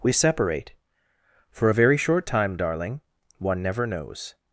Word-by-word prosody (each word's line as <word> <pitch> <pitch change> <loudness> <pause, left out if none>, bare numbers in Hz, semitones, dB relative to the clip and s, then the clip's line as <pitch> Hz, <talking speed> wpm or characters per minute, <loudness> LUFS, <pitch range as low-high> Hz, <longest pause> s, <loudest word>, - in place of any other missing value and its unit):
"We 125 - +4
separate? 160 +4 +1 0.8
For 110 - +2
a 110 - +5
very 120 +5 +6
short 165 +4 +1
time, 105 -6 -1
darling." 90 - -4 0.4
"One 95 -1 -2
never 110 +6 -2
knows. 90 - -8
110 Hz, 145 wpm, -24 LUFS, 95-130 Hz, 0.8 s, very